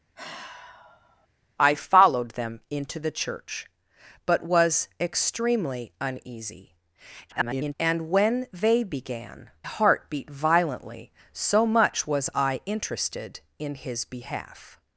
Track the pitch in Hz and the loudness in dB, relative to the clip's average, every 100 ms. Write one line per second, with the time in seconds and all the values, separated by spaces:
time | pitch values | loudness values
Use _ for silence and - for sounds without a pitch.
0 | _ - - - - - - - - _ | _ -18 -16 -16 -16 -18 -20 -20 -20 _
1 | _ _ _ _ _ - 143 151 - 190 | _ _ _ _ _ 4 4 4 6 8
2 | 190 127 120 - 113 113 _ 147 143 156 | 8 6 -4 -6 -6 -8 _ -6 -6 -6
3 | 156 - - 104 - - - _ _ _ | -6 -4 -6 -8 -10 -14 -14 _ _ _
4 | - _ - 175 165 175 170 - - _ | -20 _ 0 0 2 4 4 2 -6 _
5 | 175 - - - 233 240 151 127 120 _ | -4 -2 -4 -2 -2 0 -2 -4 -10 _
6 | 135 131 - 117 110 90 - _ _ _ | -6 -6 -10 -12 -12 -16 -20 _ _ _
7 | - - - - 120 131 147 143 165 165 | -20 -20 -12 -6 -4 -2 -4 -2 0 0
8 | 160 190 214 247 254 175 214 240 208 143 | 2 2 2 0 -6 -2 2 2 0 -6
9 | 127 117 113 - - _ - - 214 - | -6 -8 -10 -16 -20 _ -14 2 4 4
10 | _ 147 - 139 156 170 165 127 - 107 | _ -8 -8 -2 4 4 4 -4 -10 -14
11 | 117 _ - - - 208 226 226 196 - | -16 _ -20 -8 0 2 4 4 2 0
12 | - 143 - 135 135 135 - 214 - 117 | -2 -2 -2 -2 -2 -2 -6 -6 -6 -6
13 | - - 107 - _ _ 147 139 143 120 | -6 -8 -12 -14 _ _ -8 -8 -8 -8
14 | - 123 120 135 - - - - _ | -8 -12 -8 -10 -10 -20 -20 -20 _